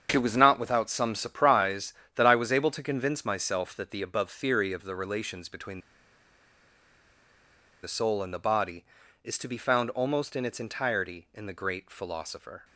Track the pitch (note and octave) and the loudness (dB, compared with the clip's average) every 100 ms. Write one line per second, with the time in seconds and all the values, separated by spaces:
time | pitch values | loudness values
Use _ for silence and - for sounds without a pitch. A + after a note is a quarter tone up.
0 | - C#3+ A#2+ A2+ C#3 C3 A#2 A#2+ A2+ - | 2 2 2 6 6 6 0 0 0 -2
1 | A#2 G#2+ - - D3 A#2 F#2+ G2 - - | -2 -2 -6 2 6 6 4 -2 -8 -12
2 | - - A#2+ A#2+ A#2 C3 D3+ C#3+ D3 C3+ | -10 4 6 6 4 2 2 -2 -4 -2
3 | C3+ D3 - G2 - F#2 F2+ - F#2+ G2+ | 0 -2 -4 -2 0 -2 -2 -6 -8 -6
4 | F#2 G#2 G2 - C3+ A#2+ F#2+ F2+ F#2+ F#2 | -2 -2 -2 -4 0 2 0 -4 -6 -6
5 | F#2+ G#2 A2 F#2 F2 - - F#2+ - _ | -4 -4 -4 -10 -12 -12 -12 -12 -14 _
6 | _ _ _ _ _ _ _ _ _ _ | _ _ _ _ _ _ _ _ _ _
7 | _ _ _ _ _ _ _ _ - - | _ _ _ _ _ _ _ _ -8 0
8 | A2+ G#2 F#2 F2+ G#2+ A2 F#2 F2 _ - | 0 0 -2 -2 2 2 2 -6 _ -20
9 | - _ - - B2+ A#2+ - B2 A#2+ B2 | -20 _ -8 -6 -6 -4 2 2 2 -2
10 | C3 D3 C#3+ C3+ B2 - A2+ - B2+ G#2+ | 0 0 -2 -4 -4 -6 -8 -2 0 0
11 | F2+ F2 _ - G#2 F2 F#2+ F#2 - - | -2 -8 _ -12 -12 -6 -4 -4 -10 -12
12 | F2+ E2 D#2+ - - F#2 - | -8 -6 -8 -12 -14 -18 -18